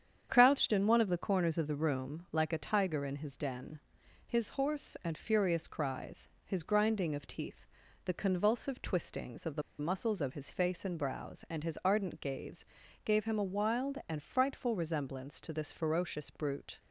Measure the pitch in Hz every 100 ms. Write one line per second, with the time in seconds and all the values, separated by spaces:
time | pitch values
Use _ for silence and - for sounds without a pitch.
0 | _ _ _ - 254 277 - 202 202 233
1 | 202 175 - 196 170 165 147 147 156 131
2 | 131 156 175 160 156 156 - 208 190 151
3 | 139 139 143 - 139 127 131 151 _ _
4 | - - - 233 214 - 277 302 - -
5 | 170 156 - 220 190 170 - - 139 131
6 | - - - - - 185 - 208 214 214
7 | 170 147 - - 143 - - - - -
8 | - 175 196 180 208 233 - 254 - 180
9 | - 139 123 117 160 151 - - 147 190
10 | 226 196 139 151 - - 180 180 190 170
11 | 139 120 - - - 160 165 151 185 208
12 | 196 - 139 135 - 170 - - - -
13 | - 214 220 214 190 196 214 233 277 269
14 | - 151 - - 269 - 247 208 160 156
15 | 135 131 131 - - 156 151 - 160 160
16 | 180 - - - 147 139 - - _